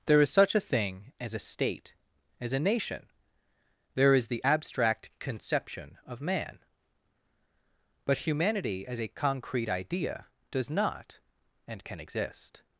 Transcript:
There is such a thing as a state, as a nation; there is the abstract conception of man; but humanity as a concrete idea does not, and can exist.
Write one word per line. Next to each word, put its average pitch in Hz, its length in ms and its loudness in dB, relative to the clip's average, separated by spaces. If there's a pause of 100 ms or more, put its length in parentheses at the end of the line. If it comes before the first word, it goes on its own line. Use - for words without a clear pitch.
There 151 160 8
is 143 80 6
such - 260 6
a 214 40 6
thing 104 600 -2
as 113 140 -6
a 110 60 -4
state, - 540 -2 (460)
as 123 140 -2
a 135 60 0
nation; 185 480 -2 (880)
there 135 180 6
is 127 140 4
the 120 160 -4
abstract 131 760 0
conception 107 880 -4
of 123 140 -10
man; 156 380 -4 (1500)
but 139 140 2
humanity 151 680 -2
as 120 140 -6
a 110 80 -4
concrete 131 640 -2
idea 95 560 -4 (260)
does 131 180 -2
not, 165 500 -4 (460)
and 107 180 -10
can 92 160 -8
exist. - 640 -6 (180)